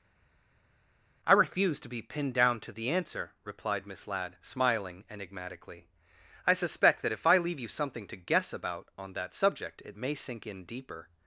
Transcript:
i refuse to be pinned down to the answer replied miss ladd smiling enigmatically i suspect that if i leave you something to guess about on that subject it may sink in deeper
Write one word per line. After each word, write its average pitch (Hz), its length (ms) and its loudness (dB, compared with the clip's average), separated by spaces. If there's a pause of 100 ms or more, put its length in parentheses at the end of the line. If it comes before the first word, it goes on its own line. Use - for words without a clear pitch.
(1200)
i - 100 8
refuse 190 460 4
to 120 80 -12
be 117 140 -6
pinned 143 320 -4
down 123 260 4
to 117 120 -10
the 113 180 -2
answer 147 440 -2 (100)
replied 101 420 -4
miss 98 220 -12
ladd 92 340 -4
smiling 107 680 0
enigmatically 92 760 -10 (600)
i 180 60 6
suspect 180 500 4
that 110 100 0
if - 140 -2
i 180 120 8
leave 170 220 -2
you 113 80 -6
something 127 400 -4
to 104 80 -10
guess 156 360 0
about 90 360 -6 (100)
on 95 140 -10
that 92 200 -6
subject 131 520 0
it 101 120 -12
may 131 180 -4
sink 120 320 -8
in 95 180 -8
deeper 85 440 -10 (180)